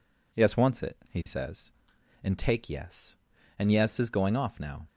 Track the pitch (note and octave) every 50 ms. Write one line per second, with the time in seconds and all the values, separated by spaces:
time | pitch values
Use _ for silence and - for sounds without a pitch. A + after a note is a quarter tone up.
0 | _ _ _ _ _ _ _ A2+ A2 G#2 - A#2 B2 C3+ B2 - - - - _
1 | - _ - F#2 E2 - - - C2 C2+ D#2 - - - _ _ _ _ _ _
2 | _ _ _ _ - F#2+ F#2+ - - C#3 A#2 A2 - - D2 C2+ - F2 - -
3 | - - - _ _ _ _ _ _ _ _ - G2+ G#2 G#2+ G#2+ G#2+ G#2+ - -
4 | B2 A2+ - G2 F#2+ F#2+ A2 C3 C#3 G#2+ - - D2 D2 C#2 D2 D#2 - _